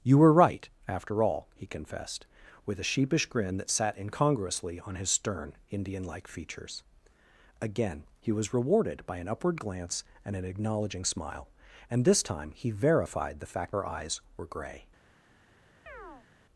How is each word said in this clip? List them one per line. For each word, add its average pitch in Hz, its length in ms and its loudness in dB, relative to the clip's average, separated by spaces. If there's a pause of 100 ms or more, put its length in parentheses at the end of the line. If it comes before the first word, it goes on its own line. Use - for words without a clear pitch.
"You 135 140 8
were 156 160 10
right, 160 340 6 (200)
after 104 340 -2
all," 87 320 0
he - 140 -14
confessed, - 580 -10 (400)
with 101 140 -4
a - 100 -4
sheepish 135 380 2
grin 95 300 -2
that 98 120 -6
sat 107 300 0
incongruously 98 800 0
on 92 160 -8
his 92 160 -2
stern, 80 420 -2 (160)
Indian 95 340 -4
like 90 240 -10
features. - 540 -12 (800)
Again 101 440 -2 (140)
he - 120 -2
was 107 220 -2
rewarded 127 520 0
by 90 120 -6
an 87 100 -8
upward 160 340 -2
glance 92 420 -6 (220)
and 104 100 -4
an 92 100 -4
acknowledging 101 600 -2
smile, 73 440 -6 (380)
and 123 160 0
this 196 200 6
time 78 300 -6
he 117 180 -4
verified 92 680 0
the - 100 -12
fact 92 240 -4
her 98 140 -2
eyes 78 380 -6 (160)
were 87 80 -10
gray. 73 400 -12 (1700)